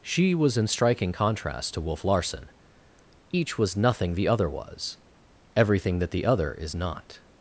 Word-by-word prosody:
She 180 +1 +2
was 145 -7 +3
in 110 -1 +2
striking 115 -5 +2
contrast 95 - -2
to - - -4
Wolf 80 0 -6
Larsen. 95 -3 0 0.8
Each 170 -9 -1
was 100 -3 +1
nothing 100 -6 +2
the 100 +1 0
other - - +3
was, - - -8 0.6
everything 100 -5 +3
that 90 -2 -2
the - - -3
other - - +2
is 80 +2 -8
not. 85 -3 -7
100 Hz, 160 wpm, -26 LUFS, 90-120 Hz, 0.8 s, was